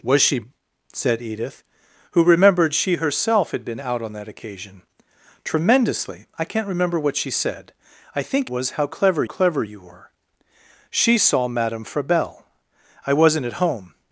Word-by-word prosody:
'Was 140 +2 +3
she?' 125 -6 +3 0.5
said 120 -3 -1
Edith, 110 -1 -8 0.5
who 170 - +4
remembered 175 -2 +5
she 180 +3 +2
herself 170 +6 +1
had 120 - -5
been 115 0 -7
out 125 -3 -4
on 110 -1 -7
that 105 0 -11
occasion. 100 -3 -13 0.6
'Tremendously. 225 +10 +1
I 160 - -1
can't 220 +4 -4
remember 180 -2 -1
what 145 -3 -2
she - - -1
said: - - -3 0.4
I - - 0
think 275 -1 -2
was 125 +1 -3
how 150 - -1
clever 185 +2 +1
clever 180 -8 0
you 105 -2 -12
were.' 90 0 -22 0.8
'She 235 0 +4
saw 125 - +4
Madame 115 -2 -3
Frabelle. 155 +3 -2 0.6
I 140 - +1
wasn't 155 -2 +4
at 120 - -6
home.' 120 - -3
145 Hz, 155 wpm, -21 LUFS, 115-175 Hz, 0.8 s, remembered